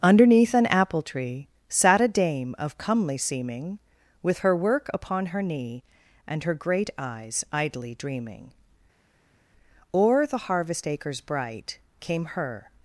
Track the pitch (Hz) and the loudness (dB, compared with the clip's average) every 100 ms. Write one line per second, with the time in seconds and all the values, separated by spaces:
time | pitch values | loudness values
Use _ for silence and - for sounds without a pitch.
0 | 180 208 240 226 233 247 233 185 190 160 | 8 8 10 8 6 4 4 4 2 0
1 | - 135 123 127 143 _ _ - 190 196 | -4 -8 -8 -8 -14 _ _ 4 6 6
2 | 240 202 175 139 127 - 147 - - 226 | 4 2 0 0 -6 -6 -8 -8 -2 0
3 | 175 135 - 131 123 120 165 208 _ _ | 0 -4 -4 -4 -6 -8 -10 -12 _ _
4 | _ _ 175 180 196 175 196 277 - - | _ _ -4 0 0 2 0 -2 -4 -10
5 | - 190 185 196 190 147 120 123 _ _ | -6 -6 -4 -4 -4 -6 -8 -12 _ _
6 | _ _ - 151 156 156 175 185 208 - | _ _ -8 -6 -4 -4 -2 -2 -4 -8
7 | 131 113 113 - - 147 151 131 120 117 | -10 -10 -10 -10 -6 -4 -4 -6 -12 -10
8 | 143 131 117 101 120 _ _ _ _ _ | -8 -8 -10 -14 -20 _ _ _ _ _
9 | _ _ _ _ _ _ _ _ _ 180 | _ _ _ _ _ _ _ _ _ 2
10 | 214 269 294 247 - 180 165 170 160 147 | 2 2 0 -4 -2 -4 -2 -6 -6 -6
11 | 151 135 - 143 120 113 - - _ _ | -8 -10 -6 -6 -6 -10 -14 -18 _ _
12 | - 170 165 - 139 107 - _ | -6 -6 -4 -6 -8 -8 -16 _